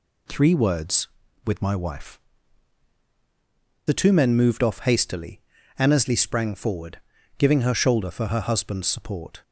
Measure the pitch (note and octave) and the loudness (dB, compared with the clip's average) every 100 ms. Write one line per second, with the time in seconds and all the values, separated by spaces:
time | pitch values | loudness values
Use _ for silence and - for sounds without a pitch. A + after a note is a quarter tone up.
0 | _ _ - - D3+ E3+ G#2+ E2+ D#2+ - | _ _ -12 2 2 4 0 0 -4 -6
1 | - _ _ _ A2 G#2 G2 G2 F2 C#2 | -6 _ _ _ -6 -4 -2 -2 -6 -8
2 | - - _ _ _ _ _ _ _ _ | -14 -18 _ _ _ _ _ _ _ _
3 | _ _ _ _ _ _ _ _ - C#3+ | _ _ _ _ _ _ _ _ -2 2
4 | F#3+ F#3 B2+ A#2 A#2+ A2 A#2 - - A#2+ | 4 4 4 4 4 2 -2 0 0 0
5 | - F2 E2 - _ _ _ - C3+ D3 | 0 -6 -10 -16 _ _ _ 0 2 2
6 | B2 A#2+ - A#2 A2 G2+ A#2 F2+ E2 - | 2 -2 -2 -2 -4 -4 -6 -6 -10 -16
7 | _ _ _ - C3+ D3 B2 A#2+ C3 A#2+ | _ _ _ 0 2 4 2 0 2 0
8 | F#2 - A2 A2+ G2 A2+ - G2 - - | -2 -6 -4 -2 -2 -2 -2 -6 -6 -6
9 | - F#2+ D#2+ - _ | -8 -10 -10 -18 _